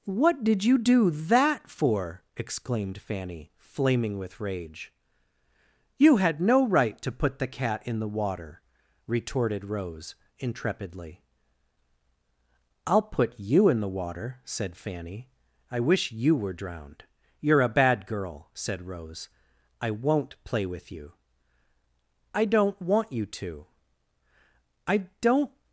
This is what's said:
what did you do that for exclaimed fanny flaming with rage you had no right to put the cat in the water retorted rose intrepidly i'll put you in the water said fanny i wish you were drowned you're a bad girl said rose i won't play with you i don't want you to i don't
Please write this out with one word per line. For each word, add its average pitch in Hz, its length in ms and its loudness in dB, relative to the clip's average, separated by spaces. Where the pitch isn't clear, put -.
what 277 380 0
did 214 200 2
you 247 160 6
do 233 320 4
that 233 580 0
for 98 540 -2
exclaimed 101 640 -6
fanny 90 580 -8
flaming 123 600 0
with 95 220 -10
rage 90 520 -8
you 285 200 8
had 165 240 0
no 247 260 4
right 135 360 2
to 127 80 -4
put 131 260 -2
the 131 100 -2
cat 117 380 -4
in 117 140 -4
the 110 80 -4
water 95 560 -4
retorted 113 560 -2
rose 92 500 -8
intrepidly 92 840 -8
i'll 196 160 4
put - 380 -2
you 156 280 4
in 117 120 2
the 101 80 -2
water 92 560 -6
said 92 320 -8
fanny 90 540 -12
i 120 120 -4
wish 147 320 0
you 131 240 2
were 101 160 -4
drowned 85 500 -12
you're 147 220 4
a 120 60 2
bad 123 380 4
girl 92 480 -8
said 90 320 -8
rose 82 420 -12
i 117 100 -2
won't 131 540 -2
play 107 200 -2
with 90 280 -8
you 78 220 -14
i 220 120 0
don't 202 360 2
want 202 300 0
you 110 160 -2
to 80 400 -10
i 190 220 0
don't 262 320 2